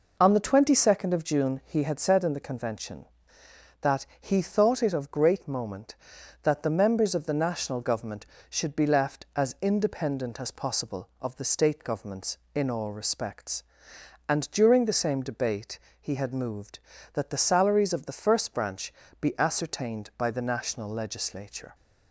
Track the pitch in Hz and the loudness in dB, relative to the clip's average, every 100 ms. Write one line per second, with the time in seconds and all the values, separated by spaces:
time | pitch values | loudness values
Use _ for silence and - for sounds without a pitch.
0 | _ _ 185 208 - 269 285 262 220 196 | _ _ 6 6 4 4 6 4 4 2
1 | 180 175 160 147 135 135 - 156 143 143 | 0 -2 2 2 2 -2 -4 -2 -2 -2
2 | - 190 175 139 - 127 117 107 - 80 | 2 4 2 -4 -6 -6 -6 -6 -10 -12
3 | - _ _ - - - - _ 147 135 | -16 _ _ -20 -20 -20 -20 _ 0 0
4 | - _ - 196 170 - 214 254 220 165 | -4 _ 0 0 2 4 4 4 0 0
5 | 143 151 156 190 - 135 110 98 110 - | -4 4 4 4 -4 -6 -6 -8 -12 -20
6 | - - - - 156 147 160 160 208 233 | -20 -20 -20 -2 0 0 0 4 4 4
7 | 214 175 156 147 165 170 - 127 120 117 | 2 0 -2 -2 -2 -2 -4 -4 -2 -2
8 | 113 104 - - - - 160 147 147 147 | -2 -10 -12 -20 -10 -6 -4 0 2 2
9 | 135 - - - 135 - 196 208 208 - | 2 -8 -8 -2 -2 -2 0 0 0 -2
10 | 156 139 123 113 123 - 135 - 113 95 | -4 -2 -6 -8 -10 -6 -4 -4 -4 -8
11 | - _ 127 - 131 - 151 147 - 110 | -10 _ -10 -6 -4 2 0 0 -6 -6
12 | 104 95 - - _ 147 139 117 107 104 | -6 -8 -8 -12 _ -2 -2 -2 -4 -6
13 | - - 110 - - - _ _ - - | -6 -4 -6 -8 -10 -10 _ _ -20 -20
14 | - - - 147 - - 220 247 226 - | -20 -12 -2 -2 0 4 6 6 4 0
15 | 160 135 131 113 120 104 - - _ _ | 0 -2 -4 -2 -2 -2 -8 -16 _ _
16 | - 135 131 131 120 104 104 - _ - | -6 -4 -4 -4 -4 -6 -10 -20 _ -20
17 | - - - 139 - 180 196 208 202 170 | -8 -6 -4 -2 2 4 4 4 2 -2
18 | - - - 226 - - 104 98 - - | -6 -2 2 2 0 -4 -4 -4 -12 -14
19 | - _ 151 - 143 - - - 123 110 | -20 _ -4 0 0 0 -4 -6 -6 -6
20 | 104 - 120 117 120 120 - - 104 110 | -10 -4 -2 -2 -2 -4 -4 -8 -6 -6
21 | 107 110 - 95 101 - - - _ _ | -6 -6 -8 -8 -12 -16 -16 -20 _ _
22 | _ | _